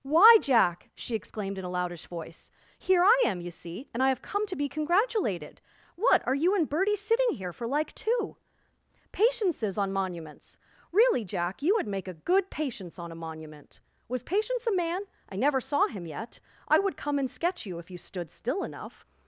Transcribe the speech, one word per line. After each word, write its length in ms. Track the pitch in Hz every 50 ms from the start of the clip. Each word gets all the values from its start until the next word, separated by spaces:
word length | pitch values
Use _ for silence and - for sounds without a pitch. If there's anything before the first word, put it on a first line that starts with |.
| _
"Why, 360 | 269 294 320 381 453 466 381
Jack," 480 | 254 262 262 226 190 175 170 _ - _ _
she 180 | - - - 233
exclaimed 460 | 208 - - - 214 196 196 196 190
in 60 | 185
a 40 | 180
loudish 380 | 180 180 180 175 175 160 -
voice, 420 | - 175 165 160 - - - - - _ _ _ _ _ _
"here 240 | - - 370 349 349
I 180 | 392 480 554 480
am, 160 | 240 190 175
you 120 | 170 175
see, 360 | 170 - - 175 170 214 277 _ -
and 100 | 254
I 60 | 262
have 140 | 269 262 -
come 240 | - - - 415 427
to 100 | - -
be 140 | 254 285 277
congratulated! 920 | - 302 302 294 339 381 494 508 - 440 330 220 185 170 151 - - - _ _ _ _ _ _ _
What 300 | - 392 494 403 - -
are 80 | - 269
you 220 | 277 302 359 415
and 140 | 392 311 214
Bertie 260 | 285 320 392 415 415
sitting 360 | 403 - - 453 508 523 494
here 200 | 285 190 185 180
for 160 | 165 - 240
like 260 | 233 269 302 311 311 -
two 440 | - - 427 480 480 - 160 151 _ _ _ _ _ _ _ _ _ _ _ _ _ _ _
Patiences 680 | - - 415 508 554 - 440 370 - - 226 202 180
on 140 | 208 196 190
monuments? 680 | 190 196 190 185 175 170 160 151 147 156 - - - _ _ _ _ _ _ _ -
Really, 320 | 381 466 539 392 247 214
Jack, 360 | 175 - 175 170 180 190 -
you 140 | 269 330 427
would 140 | 440 277 214
make 180 | 196 196 -
a 80 | 185 175
good 340 | 160 _ - 359 392 370 _
Patience 480 | - - 311 269 - - 190 170 -
on 140 | - 170 170
a 80 | 165 165
monument. 600 | 170 160 160 160 160 151 151 147 - _ - - _ _ _ _ _
"Was 160 | _ 247 247
Patience 460 | 247 - 359 415 427 - 508 480 - 466
a 80 | 403
man? 260 | 359 339 330 339 381 403 _ _ _ _ -
I 40 | -
never 260 | 185 247 294 269 262
saw 280 | - - 294 285 359 -
him 180 | 233 190 170
yet. 320 | 165 147 147 214 - - - _ _ _ _ - -
I 100 | 302 359
would 180 | 392 392 -
come 220 | - - 294 285 285
and 100 | 269 247
sketch 380 | - - - 349 - - -
you 140 | 202 175 165
if 100 | 165 -
you 60 | 185 170
stood 320 | - - - 185 175 165
still 320 | - - _ 233 311 403
enough. 420 | 311 160 147 131 147 240 - - - _ _ _ _